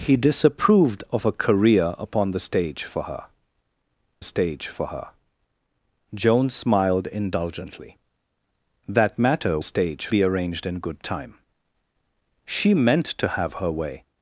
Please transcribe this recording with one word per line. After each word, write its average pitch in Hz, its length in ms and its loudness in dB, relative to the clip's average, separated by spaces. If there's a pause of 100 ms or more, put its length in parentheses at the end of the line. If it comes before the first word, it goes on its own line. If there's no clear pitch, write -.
He 135 160 2
disapproved 143 920 4
of 117 160 0
a 107 40 2
career 98 680 2
upon 104 320 -2
the 92 80 -4
stage 87 460 -4
for - 180 -6
her - 220 -12 (960)
stage 82 460 -4
for - 180 -6
her? 73 220 -10 (1040)
Joan 113 340 2
smiled 95 560 0
indulgently: 90 960 -6 (920)
that 104 300 2
matter 117 440 2
stage 85 480 -2
be 101 120 4
arranged 90 440 -2
in 90 120 -6
good 85 240 -8
time. 76 360 -8 (1040)
She - 300 2
meant 139 320 4 (100)
to 95 120 -2
have 85 260 -4
her 87 160 -4
way... 76 320 -6 (180)